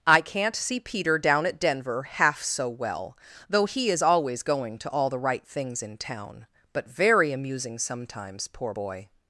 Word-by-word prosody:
I 160 0 +10
can't 205 +6 -1
see 250 -1 -1
Peter 180 -9 0
down 150 -1 +4
at - - -2
Denver 135 -6 0
half 150 +2 +3
so - - -1
well, 120 -1 -6 0.3
though 205 +1 +4
he 240 +1 0
is 175 - +1
always 140 -9 +3
going 125 -7 -2
to - - -8
all 135 -1 +1
the 130 - -4
right 130 -1 -2
things 130 -4 -5
in 105 0 -12
town, 110 -1 -10 0.3
but - - -5
very 170 - +5
amusing 130 -3 -6
sometimes, 115 -6 -6
poor - - -7
boy." 100 -1 -8
135 Hz, 180 wpm, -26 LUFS, 120-160 Hz, 0.3 s, I